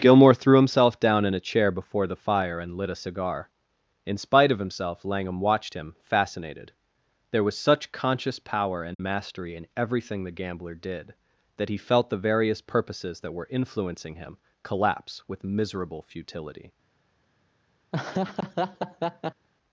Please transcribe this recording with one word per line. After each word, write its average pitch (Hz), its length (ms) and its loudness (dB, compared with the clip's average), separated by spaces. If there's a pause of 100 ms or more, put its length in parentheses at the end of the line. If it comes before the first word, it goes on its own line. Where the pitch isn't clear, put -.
Gilmore 131 320 12
threw 135 220 6
himself 127 440 4
down 107 260 4
in 95 100 0
a 92 40 -2
chair 104 300 0
before 95 380 -4
the 90 80 -6
fire 92 440 -2
and 87 160 -10
lit 95 140 -6
a 90 60 -6
cigar. 90 540 -8 (540)
In 101 140 -4
spite 139 340 4
of 113 60 0
himself 92 480 -8
Langham 95 340 -4
watched 107 360 -2
him, 78 260 -12
fascinated. 92 720 -4 (580)
There 110 140 0
was 104 120 0
such - 360 2
conscious 131 480 -4
power 98 420 -4
and 87 220 -10
mastery 95 520 -6
in 82 200 -14
everything 113 480 -4
the 90 80 -8
gambler 87 420 -10
did, 85 380 -10 (460)
that 104 100 -2
he 104 80 -4
felt 120 320 2
the 113 80 -4
various 110 460 0
purposes - 580 -4
that 82 140 -10
were 87 160 -10
influencing 95 680 -6
him 78 220 -16 (260)
collapse - 640 -2
with - 160 -10
miserable 95 580 -6
futility. 80 680 -14 (3000)